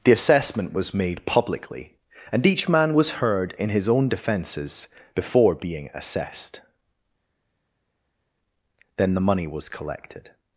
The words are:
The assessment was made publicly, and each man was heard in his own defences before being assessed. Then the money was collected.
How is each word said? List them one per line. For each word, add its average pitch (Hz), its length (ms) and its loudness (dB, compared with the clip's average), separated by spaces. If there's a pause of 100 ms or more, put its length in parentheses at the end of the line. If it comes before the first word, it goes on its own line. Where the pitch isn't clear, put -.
The 123 80 6
assessment 120 600 4
was - 200 -4
made 90 320 -4
publicly, - 720 -4 (340)
and 123 140 -2
each 190 220 2
man 156 260 2
was 151 180 2
heard 98 480 -2
in 104 100 -2
his 104 180 0
own 127 220 2
defences 90 800 -2 (260)
before 110 420 4
being 78 380 -8
assessed. - 680 -2 (2250)
Then 95 180 0
the 95 60 0
money 95 260 0
was 73 220 -8
collected. - 640 -12 (260)